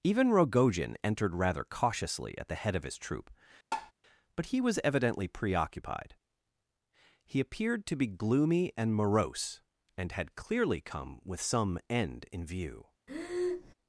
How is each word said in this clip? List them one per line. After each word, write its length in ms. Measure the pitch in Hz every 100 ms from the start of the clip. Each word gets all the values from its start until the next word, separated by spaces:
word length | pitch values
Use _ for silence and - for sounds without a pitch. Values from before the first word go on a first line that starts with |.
Even 260 | 175 214 262
Rogojin 640 | 208 151 123 127 87 60 57
entered 320 | 104 107 104
rather 280 | 87 92 80
cautiously 720 | - - 120 - 160 - 58 -
at 100 | -
the 80 |
head 200 | 80 107
of 80 | 92
his 140 | 67 -
troop; 320 | - - - - - - _ - - _ _ _ _ -
but 100 | 165
he 140 | 254
was 180 | 247 196
evidently 420 | - 139 120 - 95
preoccupied. 920 | - 107 90 78 - - - - - _ _ _ _ _ _ _ _ _ _
He 160 | _ 139
appeared 460 | 131 - 220 208 -
to 100 | 135
be 100 | 123
gloomy 640 | 92 107 131 156 170 180 -
and 180 | 113
morose, 680 | 107 104 107 71 - - - _ _ _ -
and 160 | 90
had 240 | 98 80 -
clearly 460 | - 226 202 85
come 380 | - 73 67 65
with 160 | 92 87
some 380 | - 120 101 85 _
end 380 | 120 85 60 -
in 140 | 90
view. 440 | 80 90 80 - - _ - 302 349 359 359 359 - _